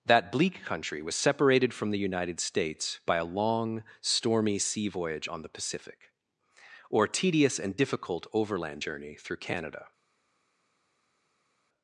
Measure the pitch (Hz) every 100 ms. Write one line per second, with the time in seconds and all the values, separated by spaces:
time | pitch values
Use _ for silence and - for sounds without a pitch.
0 | - 117 92 127 185 - - 87 78 76
1 | 78 - 147 139 139 127 123 - 107 101
2 | 98 92 90 85 - - 82 78 - -
3 | - 85 85 90 107 113 113 110 110 -
4 | - - 117 113 107 101 - 110 104 92
5 | 85 78 - 82 78 - - 78 - -
6 | - _ _ _ _ _ - - - 113
7 | 104 - 190 160 139 - 98 95 139 123
8 | - 85 - 110 107 98 80 73 82 73
9 | 73 76 - 87 - 92 78 - - _
10 | _ _ _ _ _ _ _ _ _ _
11 | _ _ _ _ _ _ _ _